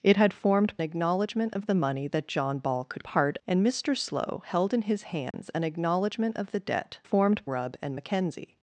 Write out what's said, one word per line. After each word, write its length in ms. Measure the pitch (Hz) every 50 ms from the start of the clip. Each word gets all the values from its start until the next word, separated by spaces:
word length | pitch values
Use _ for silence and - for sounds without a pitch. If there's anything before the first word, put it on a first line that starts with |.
| -
It 140 | 196 202
had 160 | 196 214 202 -
formed 440 | - - 202 196 202 208 208 - -
acknowledgement 720 | 165 156 165 165 170 170 180 185 208 214 - 220 226 220 -
of 120 | 202 208
the 80 | - 196
money 340 | 185 147 135 139 135 139
that 200 | 143 - 156 156
John 320 | - - 156 139 135 139 139
Ball 260 | 135 135 131 127 127
could 200 | _ - -
part, 360 | - - - 170 143 143 147 - _
and 160 | - 185 185
Mister 320 | 196 240 262 - - 302 269
Slow 480 | - - - - 139 - - - - -
held 260 | - - 175 185 202
in 100 | 254 240
his 200 | 208 208 214 202
hands 480 | - - - 156 127 - - - - -
an 140 | - 160 165
acknowledgement 760 | 160 156 165 165 165 175 185 196 214 - - 220 226 220 -
of 140 | 202 -
the 80 | - 202
debt 400 | 196 - - 98 - _ - -
formed 440 | _ - - 196 196 202 208 - - 139
Rubb 260 | 131 127 123 127 123 -
and 160 | - 143 135
Mackenzie. 640 | 120 - - 202 190 185 165 - - - _ _ _ _ _